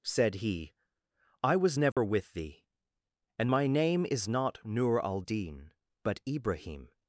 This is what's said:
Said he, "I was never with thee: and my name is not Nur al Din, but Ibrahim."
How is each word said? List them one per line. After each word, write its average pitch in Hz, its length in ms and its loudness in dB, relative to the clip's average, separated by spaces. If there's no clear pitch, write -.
Said 110 320 2
he, 95 360 -4
"I 143 120 4
was 185 220 2
never 139 260 2
with 101 300 0
thee: 78 320 -10
and 120 140 0
my 139 180 2
name 160 380 2
is 104 220 -2
not 127 380 -4
Nur 117 380 2
al 95 180 -2
Din, 82 540 -8
but 101 240 -2
Ibrahim." 90 640 -6